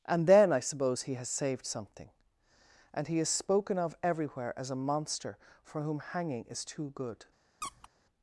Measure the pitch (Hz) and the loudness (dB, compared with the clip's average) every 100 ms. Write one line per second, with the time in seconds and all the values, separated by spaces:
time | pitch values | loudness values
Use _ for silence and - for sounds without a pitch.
0 | - 170 165 196 196 131 - 143 135 127 | 0 2 10 10 10 4 0 0 0 0
1 | - 123 123 - 143 131 - 120 101 - | -4 -6 -6 -2 -2 -2 -4 -8 -8 -16
2 | - _ _ _ _ _ - - _ - | -20 _ _ _ _ _ -20 -20 _ -8
3 | 151 165 156 - - 196 202 185 170 - | -2 0 0 -2 2 0 2 -2 -2 -2
4 | 175 165 147 135 120 - 131 131 135 147 | -2 -2 -4 -4 -6 -6 -6 -4 -2 -2
5 | 151 - 120 - - - - 156 151 151 | -2 -6 -8 -12 -20 -20 -10 -6 -4 -6
6 | - 180 170 120 - - - - 143 139 | -6 -6 -4 -6 -8 -10 -10 -8 -10 -8
7 | 127 104 - _ _ _ - _ - _ | -10 -10 -18 _ _ _ -14 _ -20 _
8 | _ _ | _ _